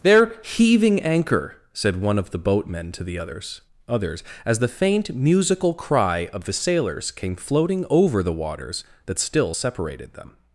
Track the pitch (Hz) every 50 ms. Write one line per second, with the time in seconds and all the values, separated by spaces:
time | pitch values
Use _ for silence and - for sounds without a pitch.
0 | - 185 208 220 233 220 - - - - - - 233 226 233 220 214 220 202 196
1 | - 160 160 165 160 - 123 85 69 - - _ _ _ _ - - 104 90 92
2 | 98 104 101 101 92 - - 87 82 104 98 104 - - 87 85 82 85 85 -
3 | 92 90 87 87 85 - 71 87 - - - - _ _ _ _ _ - 120 113
4 | 98 80 76 78 - - - - - 113 117 107 123 120 - - 185 196 202 214
5 | 208 - 117 127 131 151 175 196 185 - 185 185 185 175 170 - - - 151 127
6 | 104 90 85 85 87 - - 95 - - 95 - - 180 175 170 131 92 76 -
7 | - - - - - 92 90 - - - 135 151 160 170 190 185 180 - 143 165
8 | 202 180 117 101 87 87 82 80 78 78 78 - - 64 - - - _ - _
9 | _ - 92 - - - - 156 123 82 - - - 123 - - 87 78 67 64
10 | 62 - - - - - _ _ _ _